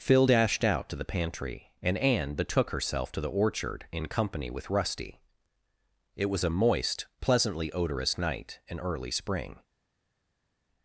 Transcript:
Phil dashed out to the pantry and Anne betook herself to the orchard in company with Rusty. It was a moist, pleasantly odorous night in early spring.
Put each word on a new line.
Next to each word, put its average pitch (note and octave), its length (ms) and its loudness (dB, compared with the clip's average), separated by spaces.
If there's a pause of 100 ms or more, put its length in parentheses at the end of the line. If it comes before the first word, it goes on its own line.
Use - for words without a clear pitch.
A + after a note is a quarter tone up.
Phil C3 240 6
dashed A#2 400 4
out F#2+ 260 2
to D2+ 60 -8
the C#2 160 -6
pantry E2 600 -4 (100)
and F#2 140 2
Anne F2+ 380 2
betook - 360 0
herself C#2 420 -4
to - 80 -4
the D2 120 -2
orchard G2 600 -2
in D#2+ 140 -4
company D#2+ 420 -2
with C2 220 -8
Rusty. - 500 -2 (960)
It G2 100 0
was F#2+ 180 0
a E2 80 2
moist, F#2 560 2 (120)
pleasantly F2+ 520 0
odorous D2 440 0
night D2 520 -4
in E2+ 100 -8
early C2+ 320 -4
spring. C2 480 -4 (1300)